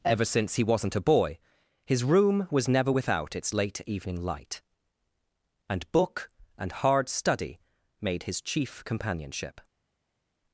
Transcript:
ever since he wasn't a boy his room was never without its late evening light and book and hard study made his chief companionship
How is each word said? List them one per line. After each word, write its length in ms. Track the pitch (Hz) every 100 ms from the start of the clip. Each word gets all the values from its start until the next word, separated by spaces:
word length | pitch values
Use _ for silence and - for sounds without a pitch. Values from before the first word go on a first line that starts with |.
ever 220 | - 113
since 300 | 113 117 104
he 80 | -
wasn't 320 | 107 113 101
a 60 | 101
boy 380 | 117 147 82 80 _ _ _ _ -
his 140 | 127
room 440 | 123 180 202 202 185
was 180 | 143 123
never 220 | 127 127
without 440 | 135 - 90 76
its 220 | 87 -
late 260 | 104 101 - -
evening 340 | 98 95 87
light 440 | 87 76 60 - _ _ _ _ _ _ _ _ _ _ _
and 220 | 95 -
book 400 | 160 185 - - _ - -
and 140 | 95
hard 360 | - 135 139 131
study 520 | - - 127 71 - _ _ _ _
made 220 | 104 87
his 180 | - 92
chief 420 | - 160 127 -
companionship 800 | - 113 110 85 71 - 71 - _ _ _ _ _ _ _ _ _